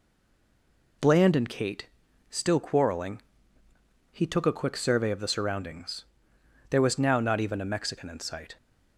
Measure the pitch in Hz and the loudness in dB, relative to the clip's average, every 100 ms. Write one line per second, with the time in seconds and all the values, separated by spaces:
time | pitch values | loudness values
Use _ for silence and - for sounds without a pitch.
0 | _ _ _ _ _ _ _ _ _ _ | _ _ _ _ _ _ _ _ _ _
1 | 143 160 185 160 113 - 104 107 - _ | 6 8 6 4 0 -4 -6 -6 -14 _
2 | _ _ _ - - 160 - 143 131 87 | _ _ _ -4 0 0 2 2 2 0
3 | 92 110 _ _ _ _ _ _ _ _ | -6 -10 _ _ _ _ _ _ _ _
4 | _ - 165 175 160 143 143 - - 120 | _ -4 -2 0 0 -2 -6 -2 0 0
5 | 113 101 104 - 104 98 87 80 - - | 0 -4 -4 -2 -2 -4 -8 -12 -14 -14
6 | _ _ _ _ _ _ _ 135 131 - | _ _ _ _ _ _ _ 2 2 2
7 | 135 127 117 110 107 104 98 104 - - | 2 2 2 0 -2 -4 -4 -4 -6 -10
8 | 87 82 - 80 78 - _ _ _ | -14 -12 -10 -12 -14 -20 _ _ _